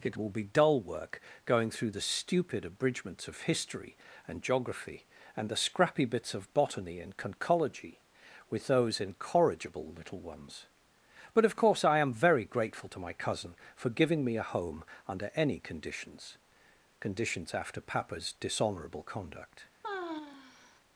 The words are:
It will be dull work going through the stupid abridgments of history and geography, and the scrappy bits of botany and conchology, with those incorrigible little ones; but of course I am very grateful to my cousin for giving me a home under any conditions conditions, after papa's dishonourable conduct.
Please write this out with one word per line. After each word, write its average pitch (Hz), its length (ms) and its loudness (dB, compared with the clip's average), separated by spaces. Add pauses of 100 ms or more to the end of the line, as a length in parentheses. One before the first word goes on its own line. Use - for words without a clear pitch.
It 120 120 -2
will 107 140 -4
be 104 140 -4
dull 151 380 6
work 80 400 -8 (240)
going 113 260 4
through 113 200 -2
the 98 120 -4
stupid - 640 -2
abridgments 101 600 -4
of - 140 -14
history - 560 -4 (280)
and 127 180 -8
geography, 117 640 -2 (300)
and 107 140 -4
the 107 60 -4
scrappy - 500 2
bits 120 280 -4
of 98 200 -10
botany 90 460 -2
and - 180 -14
conchology, 117 840 -2 (480)
with - 180 -4
those 123 320 4
incorrigible 95 920 0
little 82 300 -12
ones; 76 440 -14 (680)
but 226 120 8
of 208 100 2
course 214 280 6
I 151 140 8
am 139 160 4
very 127 320 6
grateful 110 440 -2
to 101 100 -12
my 87 120 -8
cousin 87 440 -4 (180)
for - 160 -2
giving 151 340 4
me 117 120 0
a 107 80 -2
home 85 400 -4 (240)
under 98 260 -6
any 143 260 2
conditions - 760 -12 (640)
conditions, 101 560 -4
after - 260 -6
papa's - 520 -6
dishonourable 85 680 -2
conduct. - 640 -12 (1300)